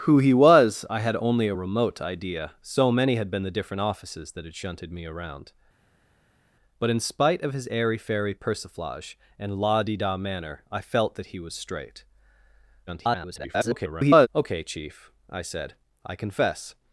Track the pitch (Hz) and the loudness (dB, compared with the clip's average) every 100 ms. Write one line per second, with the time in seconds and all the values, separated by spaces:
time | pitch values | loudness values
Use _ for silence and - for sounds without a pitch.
0 | - 147 135 127 151 165 113 - - 110 | 6 6 8 8 10 10 8 0 -6 -4
1 | 113 104 117 120 107 92 92 107 113 - | -2 0 0 2 0 -2 -2 0 0 -2
2 | 80 92 92 85 78 - - - 131 120 | -8 -6 -6 -6 -8 -12 -6 2 4 4
3 | 135 117 101 98 95 95 - 98 104 101 | 2 2 -2 -4 -2 -4 -4 -2 -2 -4
4 | - 85 76 - 82 - 95 85 85 87 | -10 -14 -14 -14 -14 -10 -10 -10 -10 -10
5 | 82 82 85 71 - _ _ _ _ _ | -10 -10 -10 -12 -16 _ _ _ _ _
6 | _ _ _ _ _ _ _ _ 117 117 | _ _ _ _ _ _ _ _ 0 0
7 | - - 143 180 151 135 123 117 117 113 | -2 0 2 2 -4 -6 -6 -2 0 -2
8 | - 104 104 98 - 107 - - 80 64 | -4 -2 -2 -4 -4 -6 -8 -10 -10 -10
9 | - - _ - 101 98 104 110 107 101 | -14 -20 _ -12 -8 -2 2 2 0 -2
10 | 101 95 98 92 80 71 _ 101 - 120 | -2 -2 -4 -6 -8 -14 _ -10 -2 0
11 | 110 - 95 92 82 - - 82 65 - | 0 -2 -12 -12 -12 -14 -10 -10 -10 -16
12 | _ _ _ _ _ _ _ - - 85 | _ _ _ _ _ _ _ -20 -14 -4
13 | 120 - 87 - - - 117 120 90 80 | -2 -2 -4 -10 -4 -2 0 -2 -4 -2
14 | 139 156 127 156 - 85 78 80 76 - | 6 6 6 2 -2 -4 -4 -10 -10 -14
15 | - _ - 92 85 85 71 - _ _ | -20 _ -12 -10 -8 -8 -10 -14 _ _
16 | - 92 107 92 110 78 - - _ | -12 -8 -6 0 0 0 -14 -20 _